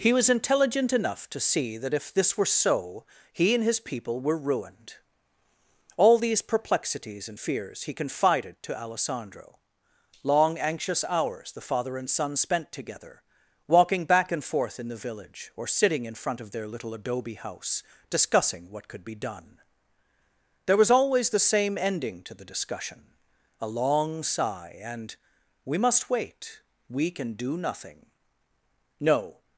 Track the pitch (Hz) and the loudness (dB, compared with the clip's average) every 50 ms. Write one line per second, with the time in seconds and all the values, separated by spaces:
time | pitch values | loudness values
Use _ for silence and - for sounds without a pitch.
0 | - 226 247 254 226 247 247 233 - - 277 277 277 254 - 277 262 240 262 240 | 6 6 6 6 6 4 4 2 4 2 4 4 4 2 2 0 0 2 2 2
1 | 175 110 101 - - _ - 139 - - - 170 131 113 110 113 123 135 151 143 | 0 0 -4 -4 -12 _ -6 -4 -2 0 0 0 0 -2 -4 -6 -2 -2 -2 -2
2 | - - _ 190 185 - - - 196 - - - - 202 143 107 87 90 90 110 | -2 0 _ 2 2 2 0 0 0 2 2 2 4 4 2 2 0 -6 -12 -14
3 | - _ - - _ _ _ - 165 202 240 240 220 226 233 - _ - 131 117 | -16 _ -20 -20 _ _ _ 2 2 4 4 2 2 2 0 0 _ -6 -8 -6
4 | - 120 117 127 127 147 160 160 139 143 135 117 95 90 92 _ - - - - | -4 -4 -6 -2 0 -2 -2 0 0 -2 -2 -2 -2 -8 -16 _ -20 -20 -20 -20
5 | _ _ _ _ _ _ _ _ _ _ _ _ _ _ _ _ _ - _ - | _ _ _ _ _ _ _ _ _ _ _ _ _ _ _ _ _ -14 _ 6
6 | 185 226 233 226 233 233 226 208 - - 226 220 - - 202 160 - - - 127 | 6 6 6 6 4 0 -2 -2 -2 -2 -2 -2 0 0 0 0 0 -6 -8 -8
7 | - 113 104 104 98 113 104 - - - 143 113 98 95 95 - - 156 139 - | -8 -10 -12 -10 -12 -12 -12 -8 -4 -4 -4 -4 -6 -8 -12 -12 -10 -10 -6 -6
8 | 151 131 - - - 185 165 135 107 92 87 _ - - 110 110 117 113 113 113 | -6 -6 0 2 4 4 4 2 -2 -8 -16 _ -10 -10 -8 -8 -8 -8 -6 -6
9 | - - 135 120 110 101 - 85 - - - _ _ _ _ _ _ _ _ _ | -4 -4 -4 -6 -8 -10 -14 -18 -18 -20 -20 _ _ _ _ _ _ _ _ _
10 | _ _ _ _ - 131 143 151 156 160 165 156 139 156 165 165 - - 175 - | _ _ _ _ 0 4 6 6 6 4 4 0 -2 -4 -2 -4 -4 -2 -2 -2
11 | - - 175 170 151 123 92 - - - - 123 - - 135 123 123 131 131 131 | -2 0 0 0 0 0 -4 -8 -14 -14 -14 -14 -4 -2 -2 -2 -2 -2 -6 -6
12 | 131 131 - - 151 143 143 139 - - 180 170 151 _ - - 117 110 101 - | -4 -4 -2 -2 -2 -2 -2 -4 -2 0 -2 -2 -2 _ -12 -12 -10 -10 -12 -14
13 | - 82 - - _ _ _ _ _ _ _ _ _ - 160 175 175 175 190 185 | -16 -18 -20 -20 _ _ _ _ _ _ _ _ _ 6 8 8 8 8 2 -2
14 | 170 - 180 185 175 - 175 151 - - - 147 127 107 - - 120 117 120 107 | 4 4 4 4 4 2 -2 -4 -2 -2 0 0 -2 -2 -4 -8 -8 -8 -8 -6
15 | - 120 113 104 92 85 - - - - _ - 120 - - - 214 190 165 135 | -6 -8 -8 -8 -12 -14 -14 -16 -16 -14 _ -10 -6 -4 0 2 4 4 2 0
16 | 120 113 110 - - 147 123 120 113 104 104 117 107 107 107 117 - 113 110 110 | -2 -6 -10 -6 -6 -6 -4 -4 -8 -8 -8 -8 -6 -6 -10 -8 -8 -8 -8 -8
17 | 98 127 123 127 117 120 107 - - 107 90 - - - - - - - - _ | -4 -4 -4 -2 -4 -6 -10 -8 -10 -10 -10 -8 -8 -6 -6 -6 -8 -12 -20 _
18 | _ _ 170 165 - - - 190 - - - 85 87 92 101 107 - - - 101 | _ _ 0 0 2 6 4 4 4 4 -4 -6 -12 -12 -12 -12 -12 -12 -14 -12
19 | 90 113 110 104 117 120 104 92 82 - - _ _ _ _ _ _ _ _ _ | -10 -12 -10 -8 -8 -8 -8 -10 -16 -20 -20 _ _ _ _ _ _ _ _ _
20 | _ _ _ _ _ _ _ _ _ _ _ _ _ - 190 202 214 - 240 262 | _ _ _ _ _ _ _ _ _ _ _ _ _ 2 6 6 8 8 8 6
21 | 269 277 269 254 240 - - 196 - - - 208 202 202 202 170 170 196 196 170 | 6 4 4 2 2 2 0 2 2 4 2 2 2 2 0 -2 -2 0 0 -2
22 | 135 113 92 87 101 - 107 87 95 92 - - - - 104 92 - - - - | -2 -4 -6 -8 -14 -16 -16 -16 -16 -10 -8 -8 -6 -6 -6 -8 -8 -12 -12 -14
23 | 73 _ _ _ _ _ _ _ _ _ _ _ 113 110 113 117 123 135 147 151 | -20 _ _ _ _ _ _ _ _ _ _ _ -8 -6 -2 -2 0 2 2 2
24 | 151 160 160 160 151 - - - 131 113 101 90 87 85 85 90 101 117 120 117 | 0 -2 -4 -6 -6 -4 -2 -2 -2 -2 -2 -6 -12 -16 -16 -14 -12 -10 -8 -8
25 | 110 107 - _ _ _ _ _ _ _ _ _ _ 131 147 185 226 247 226 - | -10 -12 -14 _ _ _ _ _ _ _ _ _ _ -4 -2 2 2 2 2 0
26 | - - 247 233 147 90 _ _ - - - - _ _ _ _ _ _ 123 135 | 0 0 -2 -2 -2 -6 _ _ -16 -16 -16 -18 _ _ _ _ _ _ -2 -2
27 | 151 175 175 - 131 117 110 104 123 127 151 180 180 143 107 - - 92 76 78 | -2 -2 -2 -6 -8 -8 -6 -6 -4 -4 -4 -4 -4 -6 -6 -8 -14 -18 -18 -20
28 | - _ _ _ _ _ _ _ _ _ _ _ _ _ _ _ _ _ _ _ | -20 _ _ _ _ _ _ _ _ _ _ _ _ _ _ _ _ _ _ _
29 | 143 156 151 120 98 85 - _ _ _ _ | 4 4 4 4 2 -6 -14 _ _ _ _